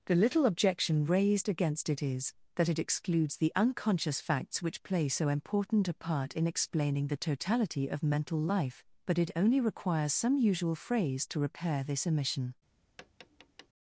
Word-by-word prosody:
The 180 - +2
little 250 - +5
objection 175 -6 +2
raised 195 +5 +3
against 165 -6 -1
it 150 -3 -1
is, 130 -2 -3 0.2
that 170 -1 +2
it 165 -1 0
excludes 160 -2 0
the 160 0 +1
unconscious 190 - +1
facts 155 0 -2
which 165 -2 -4
play 170 -6 -1
so 145 +2 +1
important 200 +7 0
a 175 - -1
part 150 -4 -4
in 165 +1 +1
explaining 145 -4 0
the 145 -1 -4
totality 165 - -1
of 145 - -5
mental 150 +2 0
life; 155 -5 -1 0.2
but 175 -1 0
it 170 -1 +1
only 220 +10 +4
requires 175 - 0
some 245 - +3
usual 185 -9 +2
phrase 155 - -1
to 155 - -4
repair 145 0 -2
this 140 +4 -2
omission. 140 -5 -1
165 Hz, 160 wpm, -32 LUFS, 145-190 Hz, 0.2 s, little